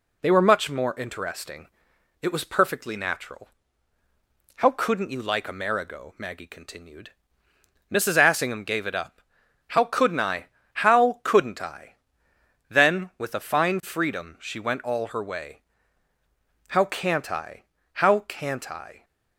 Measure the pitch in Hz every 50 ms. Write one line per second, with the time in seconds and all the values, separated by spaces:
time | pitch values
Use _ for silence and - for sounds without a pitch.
0 | _ _ _ _ - 160 185 185 185 208 214 196 - - 143 131 127 123 - -
1 | 123 117 - 110 95 87 82 - - - 71 76 87 _ _ _ _ _ _ _
2 | _ _ _ _ - 180 175 160 - _ - - 185 - 170 - - 117 110 101
3 | 98 92 85 - - - - - - _ _ _ _ _ _ _ _ _ _ _
4 | _ _ _ _ _ _ _ _ _ _ _ - - 262 262 - - - 226 185
5 | 196 - 131 127 110 104 104 107 - - 92 92 95 101 110 101 87 85 - 69
6 | 64 80 _ - 107 90 87 - 87 _ - - 82 - - 87 85 82 76 80
7 | 104 - _ _ _ _ _ _ _ _ _ _ _ _ _ _ _ _ - 202
8 | - 202 165 160 147 160 165 - 143 123 117 107 101 107 110 110 98 101 92 92
9 | 82 - _ _ _ _ _ _ _ _ _ _ _ _ - 233 233 233 - -
10 | 254 226 170 135 110 98 92 87 - _ _ _ _ _ _ - - 214 233 240
11 | 240 247 233 _ _ - - 202 147 120 98 - 95 82 73 69 73 - _ _
12 | _ _ _ _ _ _ _ _ _ _ _ _ _ _ 107 139 143 151 175 190
13 | 185 185 _ _ 113 - - 104 - - - 147 165 180 190 185 - - - 160
14 | 165 151 107 90 85 82 82 _ - - - 117 104 117 123 131 - 123 120 117
15 | 113 110 - 113 104 98 90 87 76 73 - _ _ _ _ _ _ _ _ _
16 | _ _ _ _ _ _ _ _ _ _ _ _ _ _ - 185 196 196 - -
17 | - 180 170 151 - - 92 80 80 78 76 - _ _ _ _ _ _ _ -
18 | 170 190 208 208 208 - - - 151 143 135 123 - - 87 85 - - - -
19 | _ _ _ _ _ _ _